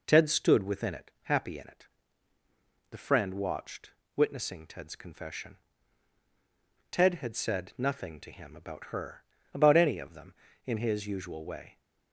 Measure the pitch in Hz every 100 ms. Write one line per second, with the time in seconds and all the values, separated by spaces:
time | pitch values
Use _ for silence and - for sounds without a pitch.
0 | - 156 151 - - 127 95 98 104 76
1 | - _ - 147 - 76 - - - _
2 | _ _ _ _ _ _ _ _ _ -
3 | - 131 95 95 98 78 - - - _
4 | _ - 147 131 - 85 80 - 78 -
5 | 87 80 80 - 85 82 _ _ _ _
6 | _ _ _ _ _ _ _ _ _ -
7 | 185 175 127 - - 95 87 - 131 139
8 | 87 78 - 71 76 78 78 78 - 104
9 | 80 - _ _ _ 143 151 151 170 92
10 | 71 78 82 - - _ - 110 117 107
11 | 101 98 87 80 82 76 - _ _ _
12 | _